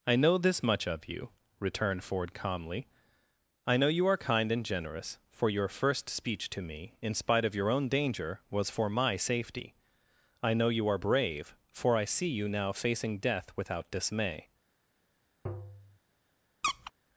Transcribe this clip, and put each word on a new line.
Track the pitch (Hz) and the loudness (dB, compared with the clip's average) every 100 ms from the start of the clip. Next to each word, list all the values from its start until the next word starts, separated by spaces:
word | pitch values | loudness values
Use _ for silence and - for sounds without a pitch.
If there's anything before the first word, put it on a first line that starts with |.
"I | - | 4
know | 120 151 180 | 6 6 6
this | 180 180 | 2 2
much | 117 104 - | 2 2 0
of | 80 - | -4 -6
you," | 82 - _ _ _ | -8 -10 _ _ _
returned | 95 - 104 92 | -4 0 0 0
Ford, | - 95 87 | -2 -4 -4
calmly; | - 101 90 82 92 - _ _ _ _ _ _ _ - | -4 -4 -4 -4 -8 -8 _ _ _ _ _ _ _ 0
"I | 123 | 2
know | 143 | 4
you | 165 185 | 2 2
are | 190 | 2
kind | - 113 110 | 2 2 2
and | 120 | 0
generous, | 110 92 80 78 - - _ | 0 -2 -2 -8 -8 -14 _
for | - 113 | -2 0
your | 101 98 | 2 -2
first | - 139 143 - | 0 0 0 -4
speech | - 123 104 - | -6 -4 -4 -6
to | - | -6
me, | 87 78 95 _ | -8 -8 -12 _
in | 110 | -4
spite | 104 - 117 | -2 2 2
of | 110 | 2
your | 101 101 | 0 2
own | 131 135 | 2 0
danger, | 139 143 110 80 92 _ | 0 0 -2 -6 -8 _
was | 101 98 | -2 -2
for | - 107 | 0 0
my | 110 131 95 | 2 0 0
safety. | - 120 113 127 120 _ _ _ _ _ _ _ | 0 -2 -2 -10 -12 _ _ _ _ _ _ _
I | 117 | 0
know | 113 117 | 4 4
you | 113 104 | 4 2
are | 98 | 2
brave, | 101 131 107 73 76 - _ | 4 2 2 -4 -10 -16 _
for | - 127 113 | -2 2 2
I | |
see | 104 - 180 | 2 0 0
you | 113 104 | 0 0
now | 104 98 | 0 -2
facing | - 120 117 113 101 | 0 -2 0 -2 0
death | 127 98 - - | 0 -2 -4 -6
without | 98 87 - | -4 -4 -4
dismay." | 95 - 107 101 78 - _ _ _ _ _ _ _ _ _ - - - - - _ _ _ _ _ _ _ 1077 1077 - _ _ | -4 -2 0 -2 -2 -12 _ _ _ _ _ _ _ _ _ -10 -10 -12 -18 -20 _ _ _ _ _ _ _ -4 -4 -14 _ _